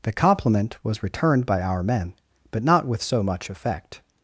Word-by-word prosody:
The 110 - -2
compliment 115 - +2
was 110 +1 -4
returned 130 +5 +2
by 100 -5 0
our 90 -1 -2
men, 95 -5 -2 0.4
but 110 +1 -3
not 165 0 +5
with 115 -3 -3
so 125 -4 0
much 95 0 -4
effect. 95 -4 -7
110 Hz, 185 wpm, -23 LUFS, 95-125 Hz, 0.4 s, not